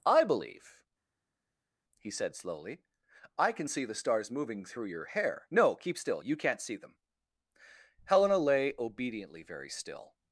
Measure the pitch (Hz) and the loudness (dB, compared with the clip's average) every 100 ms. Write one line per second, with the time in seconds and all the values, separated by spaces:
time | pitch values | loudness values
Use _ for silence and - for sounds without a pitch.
0 | - 294 262 123 64 - - - _ _ | 8 6 6 2 0 -14 -20 -20 _ _
1 | _ _ _ _ _ _ _ _ _ _ | _ _ _ _ _ _ _ _ _ _
2 | 107 - 92 - 90 78 85 156 _ _ | -12 -6 -6 -6 -8 -8 -10 -14 _ _
3 | _ - - - 190 220 147 - 120 107 | _ -20 -12 0 0 0 -4 -4 -6 -4
4 | - 110 104 131 139 104 90 120 104 82 | 0 0 0 -6 -6 -6 -8 -8 -8 -8
5 | - 208 160 - _ 202 165 92 180 165 | -6 -2 -2 -4 _ 4 4 2 -6 -6
6 | - 82 92 151 143 107 - 104 - _ | -4 -4 -2 -2 -2 -2 -6 -10 -12 _
7 | _ _ _ _ _ _ - - _ _ | _ _ _ _ _ _ -20 -20 _ _
8 | - 190 196 190 143 139 139 - 117 101 | 4 6 6 4 4 4 2 -2 -6 -4
9 | 123 110 95 82 80 78 69 - - 71 | -6 -6 -10 -16 -12 -12 -10 -12 -10 -12
10 | - _ _ | -16 _ _